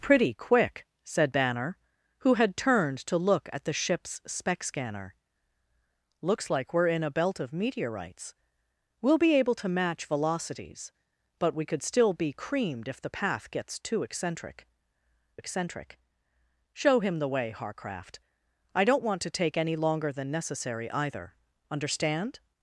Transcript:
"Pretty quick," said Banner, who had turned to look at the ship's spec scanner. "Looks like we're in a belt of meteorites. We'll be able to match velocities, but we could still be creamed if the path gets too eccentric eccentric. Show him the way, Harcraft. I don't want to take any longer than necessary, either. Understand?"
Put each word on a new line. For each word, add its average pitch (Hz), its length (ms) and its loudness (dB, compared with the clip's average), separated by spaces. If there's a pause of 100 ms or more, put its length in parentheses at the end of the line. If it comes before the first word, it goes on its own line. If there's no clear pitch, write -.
"Pretty 233 320 6
quick," - 540 2 (160)
said 151 280 2
Banner, 127 460 0 (420)
who 262 140 4
had 214 240 2
turned 175 480 2
to 180 120 0
look 180 360 4
at 139 120 -8
the 156 80 -2
ship's - 520 -2
spec - 380 -4
scanner. 101 500 -6 (1080)
"Looks 185 260 0
like 139 240 0
we're 170 140 4
in 165 160 2
a 151 80 -2
belt 170 280 0
of 139 140 -4
meteorites. 127 800 -6 (680)
We'll 285 200 4
be 330 160 6
able 254 200 4
to - 140 -4
match 180 380 -2
velocities, 156 840 -4 (460)
but 160 160 2
we 156 140 -2
could 151 160 -4
still 226 300 4
be 160 200 -2
creamed 151 540 -4
if 131 120 -8
the - 120 -8
path 160 400 -2
gets - 280 -6
too 214 220 -4
eccentric 151 680 -6 (680)
eccentric. - 640 -8 (760)
Show 262 260 4
him 185 200 0
the 143 100 0
way, 127 240 0
Harcraft. 104 680 -10 (560)
I 185 80 4
don't 247 200 4
want 202 200 -2
to 170 80 -4
take 165 260 0
any 160 180 0
longer 156 360 0
than 135 200 -6
necessary, 131 600 -6
either. 120 440 -4 (340)
Understand?" 156 680 -4 (240)